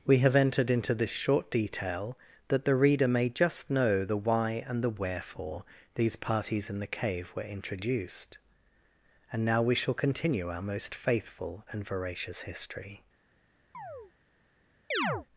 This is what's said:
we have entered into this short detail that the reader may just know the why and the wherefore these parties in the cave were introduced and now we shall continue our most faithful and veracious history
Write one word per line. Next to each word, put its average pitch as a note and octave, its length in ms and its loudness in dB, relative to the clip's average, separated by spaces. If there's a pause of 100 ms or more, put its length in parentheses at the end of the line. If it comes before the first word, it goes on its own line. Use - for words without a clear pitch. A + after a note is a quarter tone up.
we C3+ 140 6
have C3 160 6
entered C3+ 360 4
into A#2+ 240 2
this A2 160 -2
short - 400 0
detail G2+ 640 -2 (300)
that C3+ 180 0
the C#3 100 4
reader C#3 320 6
may B2 220 2
just - 400 0
know A#2 340 4
the G#2 140 0
why A2+ 500 0
and A#2+ 160 -2
the B2 60 2
wherefore F2+ 760 -6 (320)
these A2+ 200 2
parties G#2+ 540 -2
in G2+ 100 -4
the G2+ 80 -6
cave F#2 480 -4
were G#2 80 -6
introduced G#2 920 -6 (960)
and A2+ 140 0
now A2+ 160 2
we A#2+ 140 2
shall - 180 -2
continue C3+ 560 0
our F2 120 -6
most G2+ 340 -6
faithful G2 760 -4
and G#2 140 -6
veracious F#2 560 -6
history G2 600 -10 (2250)